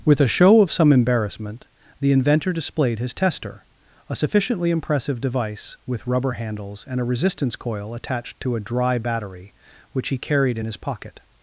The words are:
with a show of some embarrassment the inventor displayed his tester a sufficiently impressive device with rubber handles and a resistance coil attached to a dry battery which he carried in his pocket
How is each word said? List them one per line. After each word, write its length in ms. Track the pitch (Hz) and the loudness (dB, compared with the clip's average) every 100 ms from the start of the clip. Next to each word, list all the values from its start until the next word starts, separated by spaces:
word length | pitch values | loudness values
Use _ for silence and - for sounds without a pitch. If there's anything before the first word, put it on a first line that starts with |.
with 160 | - 143 | 4 4
a 80 | 131 | 4
show 340 | - 185 226 | 6 8 8
of 100 | 185 | 6
some 200 | - 151 | 4 6
embarrassment 760 | 139 120 123 104 - 104 113 - _ _ _ | 6 4 0 -2 -6 -12 -12 -18 _ _ _
the 120 | 139 | 2
inventor 400 | 135 131 151 190 | 2 4 2 0
displayed 460 | 165 - - 131 110 | -4 -4 0 0 0
his 160 | 123 | -4
tester 520 | - 190 - - 104 _ _ _ _ - | 0 -2 0 -10 -12 _ _ _ _ -10
a 60 | |
sufficiently 560 | 143 147 208 - 196 170 | -4 0 0 0 -2 0
impressive 500 | 165 - 143 - 123 | 0 0 -2 -2 -4
device 560 | 127 123 107 107 - - | -2 -2 -4 -6 -12 -14
with 220 | - 120 120 | -6 -6 -2
rubber 240 | 123 131 | 0 -2
handles 520 | 98 110 104 101 101 - | -4 -6 -6 -8 -12 -6
and 100 | 127 | -4
a 40 | |
resistance 520 | 123 123 180 - 131 | -2 0 -2 0 -4
coil 380 | - 120 107 104 | -2 -6 -6 -6
attached 460 | 117 - 123 - - | -10 -6 -6 -6 -6
to 160 | 131 | -2
a 40 | 117 | -2
dry 380 | 101 123 123 127 | -2 0 2 0
battery 560 | 117 117 104 92 95 _ _ - _ | -2 -4 -6 -12 -18 _ _ -20 _
which 160 | 135 - | -6 -4
he 80 | 131 | -6
carried 400 | - 143 135 113 | 0 2 2 0
in 80 | |
his 140 | 110 - | -6 -6
pocket 420 | - 120 - - _ _ | -8 -8 -12 -18 _ _